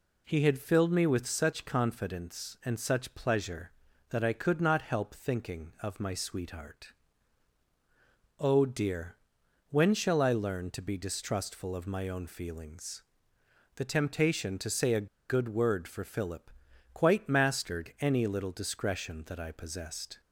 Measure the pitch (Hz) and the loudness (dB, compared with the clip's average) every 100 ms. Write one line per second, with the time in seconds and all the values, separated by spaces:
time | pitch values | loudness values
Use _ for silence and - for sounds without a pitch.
0 | _ _ - 156 147 135 - 165 170 175 | _ _ -2 4 4 2 4 6 6 6
1 | 165 123 123 - 160 - - 127 120 113 | 6 4 2 0 0 0 -2 2 2 0
2 | 92 90 87 - - - 127 113 - 127 | -6 -6 -8 -10 -12 -8 -4 -4 0 0
3 | - - - 110 95 85 85 _ _ _ | -2 -4 0 2 0 -8 -10 _ _ _
4 | _ 120 113 113 - 165 165 156 - 113 | _ 0 0 0 0 2 2 2 0 -2
5 | 104 - - 120 - 85 80 - 107 - | -2 -6 -2 -2 -4 -10 -10 -8 -8 -4
6 | 101 92 - 98 87 82 73 - - _ | -6 -4 -6 -6 -6 -10 -14 -18 -20 _
7 | _ _ _ _ _ _ _ _ _ _ | _ _ _ _ _ _ _ _ _ _
8 | _ _ _ _ 139 139 135 123 101 90 | _ _ _ _ 4 6 4 2 0 0
9 | 85 - _ _ _ _ _ 143 175 208 | -6 -16 _ _ _ _ _ 4 4 4
10 | - 156 131 117 101 92 90 - 90 98 | 2 4 4 4 0 -4 -6 -6 -4 -4
11 | 95 - - 101 - - - 92 92 95 | -4 -6 -2 -2 -2 -8 -6 -4 -4 -4
12 | 95 92 87 - 87 82 78 82 - - | -4 -4 -8 -8 -8 -8 -12 -12 -12 -12
13 | _ _ _ _ _ _ _ - 131 160 | _ _ _ _ _ _ _ -10 -2 0
14 | 147 - 160 160 98 95 110 - 131 110 | 0 2 2 2 -4 -4 -4 0 2 2
15 | 101 _ - 127 117 107 117 98 87 - | 0 _ -2 0 0 0 2 2 -4 -10
16 | 95 - 92 82 - - - - _ - | -6 -4 -4 -6 -14 -20 -20 -20 _ 2
17 | 165 214 - 139 135 131 - 85 82 - | 4 4 2 4 4 2 -4 -6 -6 -2
18 | 143 131 113 98 95 90 98 - 110 92 | 2 2 2 0 -4 -6 -8 -2 -2 -2
19 | - 80 78 85 82 - 82 87 80 - | -6 -10 -10 -8 -8 -8 -8 -8 -8 -10
20 | - - _ | -12 -14 _